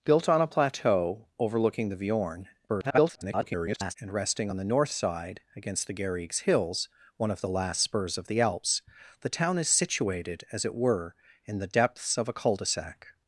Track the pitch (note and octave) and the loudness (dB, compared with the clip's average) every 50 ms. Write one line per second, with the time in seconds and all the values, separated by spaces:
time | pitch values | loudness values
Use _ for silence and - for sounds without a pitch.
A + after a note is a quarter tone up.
0 | _ - D3+ E3 - - E3 D#3+ E3 D#3 - D#3+ C#3+ C3+ - - - A#2+ G2+ F#2 | _ 4 4 4 6 4 4 4 2 2 2 2 2 2 0 0 2 4 4 4
1 | F2 F2 F#2+ A2 - _ _ - A#2+ G#2+ A2+ A#2 A2+ A2 - - A2+ G2+ G2 F#2 | 2 0 -2 -6 -12 _ _ -2 -2 0 2 2 2 2 2 0 -4 -4 -4 -4
2 | G2 G2+ A2 A2 G2 E2+ D#2+ F2 F#2+ - _ _ _ _ A2 G2 - C3+ - C#3+ | -2 -2 0 0 -2 -4 -6 -10 -14 -18 _ _ _ _ -2 -2 -2 4 6 6
3 | D#3 E3 - _ - F#2+ - - - - - F2 E2 E2+ G#2+ - G2 F#2 - - | 6 6 2 _ -8 -4 -2 -4 -2 -2 -2 -2 -2 -2 -2 -2 -2 -4 -4 -8
4 | G#2+ G2 G2 G#2 G2 - - - A2 G2+ G2 F#2+ F#2+ G2+ A#2 C#3 D3 C#3+ - - | -10 -4 -2 -2 0 0 -2 -2 -2 -2 -2 -2 0 2 2 2 2 2 0 -2
5 | - F#2 E2+ E2 E2+ F#2 G2 - _ _ _ G2 G2 A2 F#2+ - - - G2 G2+ | -2 -2 -2 -4 -8 -10 -12 -14 _ _ _ -10 -8 -6 -4 -4 -6 -6 -6 -6
6 | G2 F#2+ F2+ F2 E2+ E2 - - - G3 F3+ B2 F2+ E2 F#2 - - - _ _ | -4 -4 -2 -4 -4 -4 -6 -2 2 2 2 4 2 0 -4 -6 -6 -8 _ _
7 | - - _ _ A2+ G#2+ G2+ - - F#2+ F#2 F#2 F#2 F#2 E2+ - - - - G#2+ | -20 -20 _ _ -2 -2 0 -2 -2 -2 0 0 -2 -2 0 -2 -2 0 0 -2
8 | F#2+ F2 - - F2 - G#2+ A2+ A#2 G#2+ F2+ - - - - - _ - - - | -2 -2 -4 -6 -6 -2 2 2 2 2 0 -2 -2 -2 -2 -2 _ -10 -20 -20
9 | - - - _ - - - - E3 F3 F#3 F3 D#3+ - - - F#3 - - - | -20 -20 -20 _ -6 -6 -2 0 0 0 0 0 2 2 2 2 2 0 0 0
10 | A#2+ G2+ F#2 F2+ E2+ F2+ E2+ D#2+ - - - G#2 - A2+ - A#2 B2 B2+ A2+ F2+ | 0 0 0 -2 -4 -6 -8 -8 -10 -10 -8 -4 -4 -4 -2 2 2 4 4 2
11 | E2+ E2+ _ _ _ - _ _ _ - G#2 G2 G2 F#2 - A#2+ A#2 B2 _ - | 0 -8 _ _ _ -20 _ _ _ -6 -4 -4 -4 2 4 4 4 4 _ -6
12 | - - - B2+ A2+ B2 A#2 - - B2 G#2 F#2+ G2 - - - D2+ E2+ - _ | -6 -4 -2 -2 -2 -4 -6 0 2 2 2 2 0 -2 -2 -2 -4 -10 -16 _
13 | - - - _ _ | -20 -20 -20 _ _